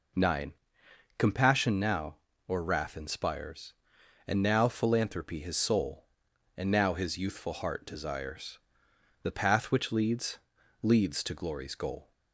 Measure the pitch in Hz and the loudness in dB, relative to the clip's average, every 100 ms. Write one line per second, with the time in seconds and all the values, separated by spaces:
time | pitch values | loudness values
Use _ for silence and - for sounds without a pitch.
0 | _ - 92 73 73 - _ _ - - | _ 2 2 2 -6 -12 _ _ -20 -20
1 | _ - 110 - 131 135 - 98 107 90 | _ 0 0 4 4 4 2 0 0 0
2 | 78 - _ _ - 92 82 82 85 - | -4 -12 _ _ -4 -2 0 0 -2 -8
3 | 78 - 85 73 76 78 - _ _ _ | -8 -4 -2 -4 -10 -12 -16 _ _ _
4 | - _ - 98 101 110 120 - 117 113 | -20 _ -2 2 4 4 4 2 2 2
5 | 110 90 - 80 85 80 - 104 67 - | 2 -4 -6 -8 -2 0 2 2 0 -8
6 | _ _ _ _ _ - 95 104 98 87 | _ _ _ _ _ -6 0 2 2 0
7 | 90 - 95 - - 80 90 78 - 92 | -4 -4 -6 -4 -8 -4 -6 -6 -10 -10
8 | 76 67 67 - - - _ _ _ _ | -6 -6 -8 -10 -14 -16 _ _ _ _
9 | _ _ - - 98 107 - 131 - 113 | _ _ -6 0 2 2 2 -2 0 0
10 | 110 117 - - _ _ _ _ 113 117 | 0 0 -4 -10 _ _ _ _ 4 6
11 | 92 73 - 87 85 71 67 - 71 - | 4 -2 -6 -6 -4 -6 -8 -6 -6 -6
12 | - _ _ | -14 _ _